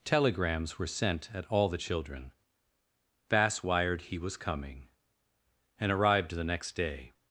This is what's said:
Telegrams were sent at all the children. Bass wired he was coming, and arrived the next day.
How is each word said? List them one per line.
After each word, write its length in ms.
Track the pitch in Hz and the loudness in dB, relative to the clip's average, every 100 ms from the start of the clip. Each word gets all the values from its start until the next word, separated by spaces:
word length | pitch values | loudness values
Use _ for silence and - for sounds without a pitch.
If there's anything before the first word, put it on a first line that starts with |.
Telegrams 760 | - 156 139 92 87 82 80 - | 2 4 4 2 0 0 -4 -6
were 80 | 85 | -8
sent 420 | - 107 85 - | -2 0 0 -4
at 120 | 98 - | -10 -2
all 220 | 104 101 | 2 2
the 80 | 85 | 0
children. 540 | - 85 71 69 65 _ _ _ _ _ _ _ _ _ _ | -2 -4 -4 -12 -14 _ _ _ _ _ _ _ _ _ _
Bass 340 | 107 107 - | 4 4 0
wired 400 | 92 90 87 87 | 0 2 2 -2
he 140 | - 87 | -4 -6
was 180 | 90 | -6
coming, 540 | - - 76 69 65 64 _ _ _ _ _ _ _ _ _ | -6 -4 -4 -6 -14 -20 _ _ _ _ _ _ _ _ _
and 120 | 104 | 0
arrived 400 | 98 104 101 82 | 4 4 4 2
the 120 | 85 | -4
next 320 | 82 85 - | -2 -4 -4
day. 360 | - 82 69 64 _ _ | -4 -4 -4 -14 _ _